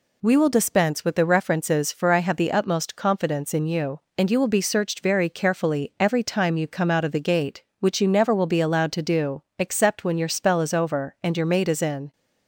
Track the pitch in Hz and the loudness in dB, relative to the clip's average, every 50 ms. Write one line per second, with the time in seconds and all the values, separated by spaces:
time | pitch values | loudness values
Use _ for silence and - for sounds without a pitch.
0 | _ _ _ _ - 214 254 285 311 294 247 226 - - _ 196 170 156 151 - | _ _ _ _ 0 2 4 4 4 4 2 2 0 2 _ 2 2 2 -2 -2
1 | - 175 - - 165 170 180 190 - - 165 160 - - 165 151 147 - - - | -4 -2 0 0 2 4 2 2 2 0 -2 -2 0 0 0 0 0 -2 -4 -2
2 | - 175 175 175 170 190 175 165 170 - - 202 202 196 170 160 - - - - | 2 2 2 2 2 0 0 0 -2 0 0 -2 0 0 -2 -2 -4 -8 -12 -4
3 | - 196 196 - - 156 147 143 143 - - 156 156 160 170 170 151 139 135 - | -2 -2 0 0 -2 -4 -4 -4 -4 -4 -2 -2 -2 -2 -2 -2 -4 -4 -8 -10
4 | _ _ _ - 190 185 226 254 269 233 202 196 180 - - 214 208 - - - | _ _ _ -2 0 2 2 2 2 2 2 0 0 0 -2 -2 -2 -2 -8 -4
5 | - 190 196 196 175 170 _ - - 185 185 - - 160 151 147 143 - _ _ | 0 0 2 2 0 -2 _ -2 -2 -2 0 0 -2 0 0 -2 -4 -6 _ _
6 | 190 208 247 247 220 - - 214 175 170 165 160 160 - - - 180 170 165 165 | 0 0 2 0 -2 -2 -2 0 0 0 0 -2 -4 -4 -4 -2 0 2 2 0
7 | 160 151 147 151 147 - 175 170 143 139 - - _ _ _ _ - 190 - - | 0 -2 -4 -4 -2 0 0 0 0 -4 -8 -12 _ _ _ _ -2 -2 0 2
8 | 208 190 190 202 220 240 220 190 180 165 170 165 160 156 165 160 160 156 - 170 | 0 2 4 2 4 2 2 0 2 0 2 0 2 2 2 0 0 0 -2 -4
9 | 156 170 170 160 147 139 139 131 _ _ _ - 185 _ - - 214 208 - - | -2 0 0 0 0 -2 -4 -8 _ _ _ -8 -6 _ 0 2 2 2 2 0
10 | - 185 165 165 165 160 - - - 190 180 170 160 151 - 165 165 156 160 139 | -4 -4 -2 -2 -2 -4 -4 0 0 2 2 2 0 0 0 0 0 0 -2 -4
11 | 139 135 _ _ - 175 165 165 160 165 175 185 190 175 156 - 170 151 147 139 | -4 -6 _ _ -4 -4 -2 -2 0 0 0 0 0 0 -2 -2 -2 -4 -4 -6
12 | 143 143 _ _ _ _ _ _ _ | -10 -12 _ _ _ _ _ _ _